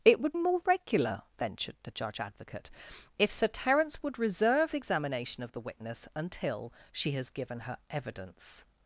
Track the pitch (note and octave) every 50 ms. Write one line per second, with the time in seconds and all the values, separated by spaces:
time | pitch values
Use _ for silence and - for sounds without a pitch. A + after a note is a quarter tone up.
0 | _ A3 A#3 - B3 D4+ - E4+ E4+ F4+ F4+ F4+ _ F#4 F4+ F#4+ _ - - F3+
1 | B2 A2+ G2+ - - _ _ - B2 G#2+ F#2 - - - - _ - A#2+ - -
2 | A#2 G#2+ - - G#2 G2+ - _ - - - - _ - - - - - - -
3 | - - _ - G#3 G3+ - - A3+ G#3+ - - - C4 C4+ D4 D#4+ D4+ - -
4 | - C#4+ B3 - A#3 A3 F3+ - G#3+ A3+ B3+ D4 D#4+ D#4 - C#4+ - - F#3+ D#3
5 | D3 C#3 C3+ A#2+ A#2+ - - - B2 A2+ - B2 A2 A#2+ - _ A2 A2+ A#2 -
6 | - - _ D#3 D#3+ F3 - - - D3 A2+ G#2+ A2+ - - - - - - -
7 | - D#3+ C#3 C3+ B2+ - _ - B2+ - B2 A#2+ - C3+ B2 - _ _ - D3
8 | B2 B2+ - G2 F#2 F#2 - - - - - - - _ _ _ _